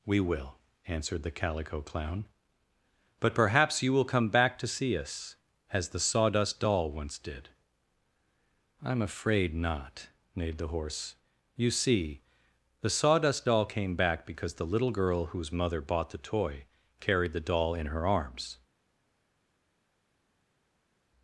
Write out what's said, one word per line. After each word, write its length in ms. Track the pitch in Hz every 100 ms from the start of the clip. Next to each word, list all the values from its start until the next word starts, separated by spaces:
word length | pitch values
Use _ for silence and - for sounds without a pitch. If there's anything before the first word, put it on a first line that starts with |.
"We 140 | - 101
will," 380 | 90 80 69 - _ _ -
answered 340 | 82 - 87
the 80 | 80
Calico 540 | - 87 80 80 78
Clown. 440 | 73 80 76 92 107 _ _ _ _ _ _ _ _ _
"But 160 | 117
perhaps 480 | - 104 131 151 -
you 100 | 131
will 120 | 135
come 240 | 131 127 110
back 280 | 120 127 -
to 100 | 120
see 300 | - 135 87
us, 380 | 69 - - - _ _ _
as 180 | 98 87
the 100 | 87
Sawdust 600 | - 113 110 104 101 -
Doll 320 | 107 98 80
once 280 | 73 73 -
did." 300 | - 67 - _ _ _ _ _ _ _ _ _ _ _ _ _
"I'm 220 | 131 127
afraid 500 | 104 - 110 104 90
not," 560 | 80 85 76 69 - - _ _
neighed 220 | - 82 80
the 120 | 80
Horse. 480 | 82 78 - - - _ _ _
"You 140 | - 120
see, 540 | - - 110 78 73 _ _ _ _ _ _
the 80 | 110
Sawdust 560 | - 151 160 151 123
Doll 220 | - 110
came 320 | 104 113 95 87
back 280 | 90 80
because 300 | - 85 85
the 140 | - 82
little 240 | 107 127
girl, 340 | 98 92 87 82
whose 260 | 95 76
mother 300 | 85 87 82
bought 300 | 73 85 80
the 80 | 82
toy, 460 | - 110 85 71 - _ _ _
carried 320 | - 92 87
the 80 | 82
Doll 340 | 78 85 82
in 140 | 85 76
her 180 | 78 87
arms. 520 | 98 69 - - - _ _ _ _ _ _ _ _ _ _ _ _ _ _ _ _ _ _ _ _ _ _ _ _ _ _